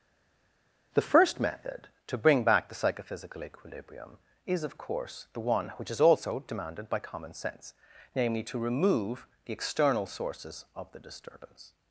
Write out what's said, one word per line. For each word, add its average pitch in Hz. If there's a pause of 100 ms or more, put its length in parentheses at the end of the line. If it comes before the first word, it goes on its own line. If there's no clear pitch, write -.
(920)
The 147
first -
method - (200)
to 123
bring 127
back 107
the -
psychophysical 92
equilibrium - (280)
is 180
of 151
course -
the 117
one 110
which -
is 117
also 139
demanded 98
by 107
common 82
sense, - (420)
namely, 117
to -
remove 120 (200)
the 113
external 123
sources - (100)
of 92
the 80
disturbance. - (180)